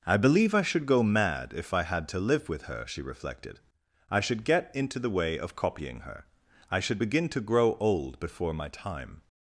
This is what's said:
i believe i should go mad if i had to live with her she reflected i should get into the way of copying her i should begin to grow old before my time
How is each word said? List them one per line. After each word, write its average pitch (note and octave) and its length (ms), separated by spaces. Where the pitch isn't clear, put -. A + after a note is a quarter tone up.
i F2+ 140
believe F3+ 380
i G3+ 80
should D3+ 240
go C3 160
mad G2 520
if E2+ 200
i F2+ 80
had E2 240
to F#2 120
live A#2+ 300
with D#2 140
her A#1 240
she - 160
reflected - 560
i G2+ 100
should A2+ 260
get E3 300
into C3+ 220
the A#2+ 140
way E2 260
of - 180
copying C#2+ 440
her - 260
i F#2+ 80
should G#2 200
begin B2+ 300
to B2+ 140
grow A2+ 400
old E2 360
before E2 360
my D2 160
time C#2+ 540